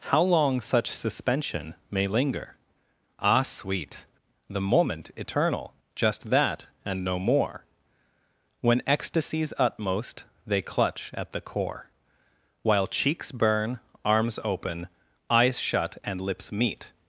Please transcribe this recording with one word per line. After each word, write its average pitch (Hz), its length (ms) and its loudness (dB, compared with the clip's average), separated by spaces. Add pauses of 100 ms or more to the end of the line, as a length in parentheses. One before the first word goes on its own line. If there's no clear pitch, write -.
How 147 180 2
long 151 380 2
such - 280 0
suspension 107 840 -2 (140)
may 98 180 0
linger? 110 500 -2 (640)
Ah, 110 240 4
Sweet - 640 -6 (420)
The 101 100 -2
moment 98 560 0
eternal 135 580 -4 (220)
just 110 360 0
that 123 340 0 (180)
and 95 200 -2
no 92 160 0
more 110 460 0 (960)
When 120 260 4
ecstasy's 156 720 0
utmost 107 680 -2 (200)
they 101 160 2
clutch - 520 -2
at - 180 -6
the 92 80 -4
core - 500 -6 (720)
While 101 240 4
cheeks - 440 -2
burn, 110 480 0 (260)
arms 110 380 2
open, 87 460 -4 (400)
eyes 123 320 4
shut - 420 -2
and 95 180 -4
lips 95 300 -4
meet! 107 420 -2 (160)